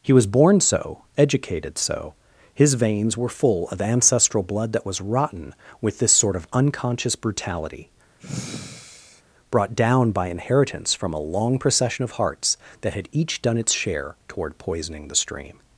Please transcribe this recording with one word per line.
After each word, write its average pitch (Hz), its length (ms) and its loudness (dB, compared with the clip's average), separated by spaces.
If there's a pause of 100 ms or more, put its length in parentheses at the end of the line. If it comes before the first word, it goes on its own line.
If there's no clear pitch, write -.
He 135 100 4
was 123 120 8
born 151 360 6
so, - 420 -2 (120)
educated 98 640 0
so, - 380 -6 (380)
his 143 200 4
veins 110 440 0
were 120 120 -4
full 98 400 0
of 92 120 -6
ancestral 113 600 2
blood 104 300 -4
that 110 120 -4
was 98 140 -6
rotten 98 540 -4 (260)
with 107 200 -2
this 120 120 2
sort 101 240 4
of 87 160 -8
unconscious 127 640 0
brutality, - 760 -6 (1600)
brought 110 240 0
down 120 380 4
by 92 160 -2
inheritance 104 680 0
from 85 200 -4
a 76 60 -4
long 104 380 -2
procession 127 460 0
of 120 80 -6
hearts - 460 -4 (240)
that 101 120 -4
had 95 180 -8
each 160 300 -2
done 117 160 0
its 113 140 0
share 76 460 -4 (120)
toward 78 300 -8
poisoning 80 500 -8
the 73 80 -14
stream. - 440 -6 (180)